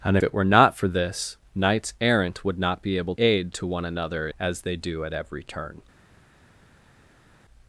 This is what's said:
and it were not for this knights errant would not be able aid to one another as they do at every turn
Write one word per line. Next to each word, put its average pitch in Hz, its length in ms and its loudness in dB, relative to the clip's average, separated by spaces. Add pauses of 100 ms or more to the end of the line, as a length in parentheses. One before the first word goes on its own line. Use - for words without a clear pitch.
and 98 200 4
it - 120 0
were 101 100 2
not 107 320 6
for 98 120 0
this 87 480 -4 (180)
knights 101 460 0
errant 110 440 0
would 92 140 -2
not 90 240 -2
be 98 140 -2
able 90 200 -4
aid 101 380 2
to 92 120 -6
one 87 180 -2
another 82 440 -4 (100)
as 90 220 -4
they 90 160 -6
do 80 260 -6
at 80 100 -6
every 76 300 -8
turn - 380 -12 (1900)